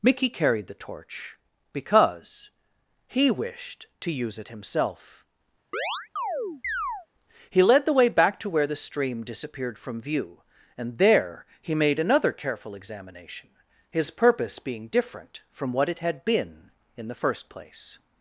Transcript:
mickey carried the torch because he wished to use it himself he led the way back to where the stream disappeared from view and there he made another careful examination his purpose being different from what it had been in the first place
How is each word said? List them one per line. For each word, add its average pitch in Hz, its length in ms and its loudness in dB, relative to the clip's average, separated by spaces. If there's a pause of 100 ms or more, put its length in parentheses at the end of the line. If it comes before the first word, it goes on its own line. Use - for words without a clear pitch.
mickey 254 260 4
carried 120 360 2
the - 80 -14
torch - 640 -12 (380)
because 131 760 2 (580)
he 277 220 2
wished 123 560 -6 (140)
to 175 120 -6
use 123 280 -4
it 104 80 -10
himself 110 800 -4 (2250)
he 185 140 4
led 254 220 6
the 311 80 2
way 254 140 6
back 175 320 4
to 208 100 -6
where 151 180 2
the 147 100 -4
stream 127 480 -2
disappeared 117 520 -6
from 117 240 -8
view 110 420 -4 (340)
and 120 200 -6
there 131 480 4 (160)
he 160 140 -2
made 147 240 4
another 202 320 2
careful 113 440 -8
examination 95 760 -12 (420)
his 160 180 2
purpose 226 500 4
being 113 280 -6
different 113 540 -4 (100)
from 131 220 -4
what 139 160 2
it 175 100 -6
had 165 240 -2
been 101 480 -2 (240)
in 110 140 -10
the 120 120 -8
first - 300 0
place - 520 -10 (200)